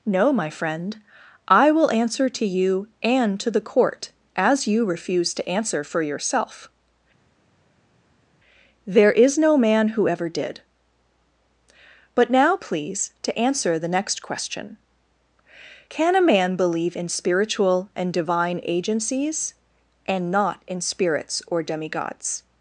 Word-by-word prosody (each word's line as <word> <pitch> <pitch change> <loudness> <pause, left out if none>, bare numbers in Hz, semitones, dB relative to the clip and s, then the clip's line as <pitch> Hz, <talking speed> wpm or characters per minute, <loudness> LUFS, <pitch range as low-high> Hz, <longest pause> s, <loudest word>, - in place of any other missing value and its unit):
No, 210 +7 +3
my 210 - -1
friend; 165 +7 -6 0.5
I 230 +11 +8
will 310 -2 +4
answer 230 +3 +1
to 235 -2 -3
you 190 0 0 0.2
and 225 -4 +2
to 235 - -2
the 220 - +1
court, - - 0 0.3
as 275 +1 +3
you 220 +1 +1
refuse 175 -2 -1
to - - -6
answer 210 -3 -2
for 165 +3 -3
yourself. 145 -3 -3 2.1
There 210 +2 +6
is 270 +6 +5
no 310 -1 +5
man 220 -3 +4
who 220 -2 0
ever 170 0 -2
did. 165 - -7 1.5
But 245 0 +3
now 285 +8 +5
please 195 - -5
to - - -4
answer 235 -8 +1
the 170 +1 -5
next 185 +3 -2
question: - - -8 1.1
Can 330 +4 +1
a 380 - +5
man 185 - +4
believe 175 -2 -1
in 175 - -7
spiritual 185 +1 0
and 180 -1 -4
divine 175 0 -1
agencies, 225 - -2 0.5
and 185 -3 -2
not 200 +1 0
in 180 -1 -7
spirits 175 -4 -2
or 170 -1 -1
demigods? 155 -1 -6
195 Hz, 130 wpm, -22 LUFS, 175-235 Hz, 2.1 s, I